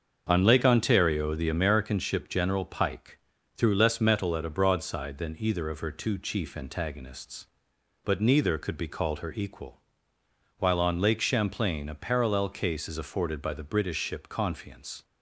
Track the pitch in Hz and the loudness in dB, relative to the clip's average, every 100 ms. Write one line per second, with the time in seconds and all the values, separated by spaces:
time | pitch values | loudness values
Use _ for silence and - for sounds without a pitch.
0 | _ _ - 90 98 127 127 120 - 110 | _ _ 2 6 8 6 6 4 4 4
1 | 85 76 76 80 82 78 95 107 101 101 | 4 2 0 0 0 2 4 2 2 -2
2 | - 92 - 92 90 98 90 - 82 65 | -2 -4 -2 -2 0 -2 -4 -2 -2 -2
3 | - - _ _ _ - 113 98 113 - | -16 -20 _ _ _ 0 2 4 2 4
4 | 110 107 90 82 80 78 95 90 - 76 | 2 2 0 -2 -4 0 2 2 -2 -6
5 | 71 73 82 80 110 92 78 76 80 - | -8 -6 -8 -4 -2 -2 -4 -4 -6 -4
6 | 110 98 - 101 78 76 67 - 80 71 | -4 -4 -4 -4 -4 -8 -8 -6 -6 -8
7 | 64 64 - - - _ _ _ _ _ | -14 -14 -14 -16 -18 _ _ _ _ _
8 | - 92 110 143 98 78 - 82 82 - | -2 2 4 4 2 0 -4 -4 -6 -2
9 | 82 76 80 107 101 - 67 - _ _ | -2 -2 -6 -4 -6 -6 -16 -16 _ _
10 | _ _ _ _ _ _ 92 87 87 85 | _ _ _ _ _ _ 2 4 2 4
11 | 101 113 - 120 104 - 107 76 73 78 | 2 2 0 0 0 0 -2 -2 -6 -8
12 | - 123 113 101 98 - 95 80 - 78 | -2 0 2 0 -2 -2 -4 -2 -6 -8
13 | 78 98 82 76 76 71 73 104 95 82 | -6 -4 -2 -2 -4 -6 -2 -2 -2 -4
14 | - 78 - - 101 82 - 60 - - | -6 -8 -8 -4 -2 -4 -12 -16 -16 -16
15 | _ _ | _ _